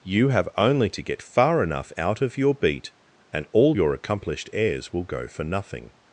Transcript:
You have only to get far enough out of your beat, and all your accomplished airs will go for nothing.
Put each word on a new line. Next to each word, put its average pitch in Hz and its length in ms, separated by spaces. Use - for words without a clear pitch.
You 107 260
have 101 280
only 117 320
to - 140
get - 180
far 147 400
enough 73 340
out 95 280
of 127 140
your 139 180
beat, 76 360
and 76 200
all 135 260
your 80 180
accomplished 85 600
airs 92 400
will 90 120
go 62 220
for - 160
nothing. 78 480